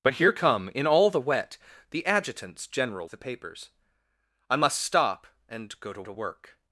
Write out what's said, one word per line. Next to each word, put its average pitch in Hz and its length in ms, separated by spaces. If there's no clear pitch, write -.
But 127 120
here 226 180
come, 113 360
in 139 180
all 170 220
the 180 120
wet, 127 360
the 160 140
adjutants 175 640
general 104 420
the 92 60
papers. 104 540
I 127 60
must 147 240
stop 127 460
and 113 320
go 104 120
to 98 100
to 98 100
work. 98 460